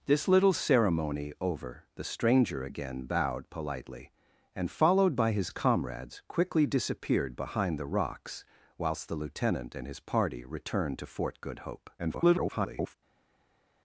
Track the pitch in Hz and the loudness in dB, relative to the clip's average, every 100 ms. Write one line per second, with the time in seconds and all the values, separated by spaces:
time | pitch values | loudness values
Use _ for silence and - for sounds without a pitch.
0 | - 147 - 185 196 175 - 127 104 82 | 2 2 6 6 6 2 4 4 6 2
1 | 76 73 73 - 92 76 64 64 _ - | 0 -2 -6 -4 -4 -2 -8 -12 _ -10
2 | 87 - 117 131 123 73 67 69 67 65 | -10 0 4 4 4 0 -6 -6 -6 -6
3 | 64 85 73 64 67 82 73 67 - 62 | -2 0 0 -2 -8 -8 -6 -6 -8 -14
4 | 65 _ _ _ _ 98 87 - 165 190 | -14 _ _ _ _ -4 -4 2 4 4
5 | 190 120 113 104 92 - 131 107 65 60 | 4 4 2 2 -2 0 2 2 0 -6
6 | 65 - _ - 180 160 139 123 - - | -10 -14 _ -2 0 2 2 0 -2 -6
7 | - 110 69 62 67 110 95 76 71 101 | 0 0 0 -4 -4 0 0 0 0 0
8 | 71 - - - - _ _ _ 82 80 | -2 -4 -12 -14 -16 _ _ _ -2 -2
9 | - 80 76 - 120 78 60 69 65 69 | -4 -4 -4 -2 0 0 -4 -8 -8 -10
10 | - 117 95 64 62 78 - 101 78 65 | -2 0 0 -2 -8 -8 -4 -2 0 -4
11 | 73 - 80 - - 60 - 58 - _ | -6 -4 -4 -4 -10 -8 -10 -12 -16 _
12 | 85 - 170 175 180 - 101 117 - _ | -4 2 2 2 0 -2 -4 -4 -6 _
13 | _ _ _ _ _ _ _ _ | _ _ _ _ _ _ _ _